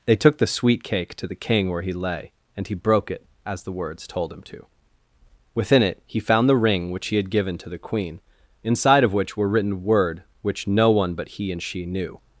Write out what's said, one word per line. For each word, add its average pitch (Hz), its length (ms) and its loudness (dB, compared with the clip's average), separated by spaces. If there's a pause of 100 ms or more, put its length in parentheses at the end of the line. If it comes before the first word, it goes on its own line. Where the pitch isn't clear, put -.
They 117 100 6
took 143 220 4
the 113 100 2
sweet 120 360 0
cake 90 320 -6
to - 120 -10
the 95 80 -8
king 101 340 0
where 87 120 -4
he 92 120 -6
lay, 90 380 -6 (240)
and 98 120 -8
he 107 60 -6
broke 104 380 0
it - 140 -10 (200)
as 98 180 -8
the 95 80 -10
words 82 360 -8
told 85 240 -6
him - 120 -16
to. - 220 -18 (880)
Within 120 300 4
it 95 220 -2
he - 140 -4
found 113 280 2
the 135 80 6
ring 101 360 0
which 90 160 -6
he 107 100 0
had 98 120 -2
given 95 280 -2
to - 120 -14
the 85 80 -10
queen, 90 440 -6 (420)
inside 135 400 4
of 104 100 2
which 98 220 -2
were 104 140 0
written 98 340 0
word 92 400 2 (180)
which - 260 -4
no 107 220 4
one 98 240 2
but 82 160 -8
he 101 220 -6
and 87 100 -6
she 90 240 -8
knew. 90 340 -6 (220)